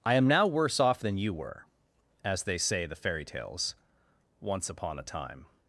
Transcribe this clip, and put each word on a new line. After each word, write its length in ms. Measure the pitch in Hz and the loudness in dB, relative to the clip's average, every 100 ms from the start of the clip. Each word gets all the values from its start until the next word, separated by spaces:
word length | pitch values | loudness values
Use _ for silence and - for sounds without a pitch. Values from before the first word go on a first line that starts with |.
I 120 | 117 | 4
am 120 | 127 131 | 4 6
now 200 | 160 208 | 6 4
worse 320 | 156 156 - | 2 0 4
off 220 | 127 127 | 4 4
than 180 | 110 98 | 0 0
you 160 | 104 | -2
were, 320 | 82 67 - - _ _ _ _ _ | -4 -8 -12 -20 _ _ _ _ _
as 200 | 104 95 | -2 -2
they 140 | - 90 | 0 0
say 280 | - 95 85 | 0 0 -2
the 100 | 78 | -4
fairy 300 | 101 82 73 | -4 -4 -6
tales, 500 | 64 50 71 - - _ _ _ _ _ _ | -8 -8 -6 -6 -6 _ _ _ _ _ _
once 300 | 104 98 - | -4 -4 -4
upon 280 | 87 85 71 | -6 -6 -8
a 60 | |
time." 420 | 69 80 64 67 85 _ | -8 -8 -8 -12 -20 _